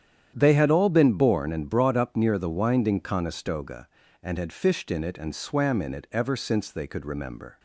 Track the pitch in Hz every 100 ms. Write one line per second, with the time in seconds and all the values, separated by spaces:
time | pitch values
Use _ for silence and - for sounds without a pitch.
0 | _ _ _ 117 143 147 147 160 202 160
1 | 139 104 135 87 71 80 73 113 131 123
2 | 123 110 113 101 87 82 113 127 107 98
3 | - 95 85 - - 80 67 62 58 _
4 | _ _ 87 85 85 - 190 180 - 82
5 | 82 90 78 - - 143 143 117 71 69
6 | - 110 120 131 - 110 - 85 71 90
7 | 71 71 67 57 58 -